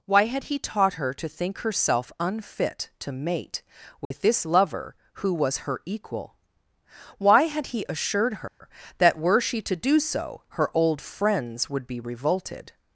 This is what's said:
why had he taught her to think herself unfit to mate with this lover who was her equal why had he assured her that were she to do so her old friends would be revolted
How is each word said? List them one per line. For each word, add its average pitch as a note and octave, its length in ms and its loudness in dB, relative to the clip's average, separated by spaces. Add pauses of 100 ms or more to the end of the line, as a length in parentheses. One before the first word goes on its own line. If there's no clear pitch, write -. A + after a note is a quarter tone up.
why G3 200 6
had B3+ 200 -4
he C#4+ 140 -4
taught G3 360 0
her C3+ 180 -2
to D#3 160 -8
think F#3 300 -6
herself B2+ 600 0
unfit G3 720 -4 (100)
to - 120 -8
mate C#3+ 520 -4 (380)
with - 200 -10
this A3+ 240 2
lover E3 500 2 (200)
who F#3+ 180 0
was C#3+ 260 0
her - 260 -4
equal A2+ 520 -8 (800)
why G#3 260 8
had D4 240 -2
he A3 200 -6
assured G#3 480 -2
her - 340 -14 (280)
that F3 200 6
were F3 220 2
she A#3 220 -2
to G3+ 140 -2
do C4+ 240 2
so D#2 500 -4
her - 240 0
old D#3+ 280 2
friends C3+ 680 -2
would C3+ 180 -4
be A#2+ 120 -6
revolted B2 760 -4 (220)